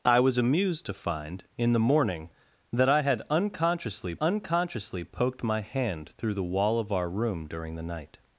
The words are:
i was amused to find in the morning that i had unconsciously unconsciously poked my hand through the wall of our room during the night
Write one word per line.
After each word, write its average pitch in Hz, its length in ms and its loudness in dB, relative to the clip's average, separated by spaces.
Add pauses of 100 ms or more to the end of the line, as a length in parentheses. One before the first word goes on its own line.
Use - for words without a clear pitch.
i 123 140 6
was 127 180 4
amused 156 500 0
to 92 60 -6
find 80 500 -6 (140)
in 120 160 2
the 117 60 4
morning 110 500 2 (420)
that 127 160 4
i 147 140 4
had 135 280 0
unconsciously 165 920 -2
unconsciously 170 840 -2
poked - 400 -2
my 110 160 0
hand 104 580 -4
through 110 160 -2
the 95 100 -2
wall 101 360 2
of 104 120 -4
our 90 180 0
room 95 360 -2
during 80 300 -6
the 82 60 -6
night 82 380 -8 (180)